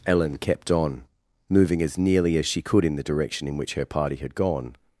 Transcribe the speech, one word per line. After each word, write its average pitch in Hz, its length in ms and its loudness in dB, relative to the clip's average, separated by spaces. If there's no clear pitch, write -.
Ellen 82 320 2
kept - 340 -4
on, 78 320 0
moving 90 320 4
as 78 160 -2
nearly 90 400 2
as 78 80 0
she - 160 -4
could 101 220 2
in 78 120 0
the 69 80 -6
direction 73 440 -4
in 71 100 -4
which 71 180 -6
her 67 100 -4
party 71 300 -4
had 67 200 -12
gone. 69 400 -4